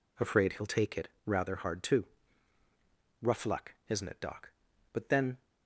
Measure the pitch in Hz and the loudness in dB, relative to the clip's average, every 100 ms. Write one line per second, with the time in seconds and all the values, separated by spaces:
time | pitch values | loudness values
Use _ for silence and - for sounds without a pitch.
0 | _ - - 110 95 - 107 - 107 - | _ -4 2 4 4 0 -2 0 0 -4
1 | - _ - 98 92 92 92 87 - 131 | -8 _ 0 0 0 -4 -4 -6 2 2
2 | - _ _ _ _ _ _ _ _ _ | 2 _ _ _ _ _ _ _ _ _
3 | _ _ 113 113 113 87 - - _ 104 | _ _ 0 0 0 -2 -4 -20 _ -4
4 | 92 - - - - _ _ _ _ 120 | -4 -8 -10 -10 -20 _ _ _ _ -8
5 | - 139 131 131 _ _ | 0 0 0 -6 _ _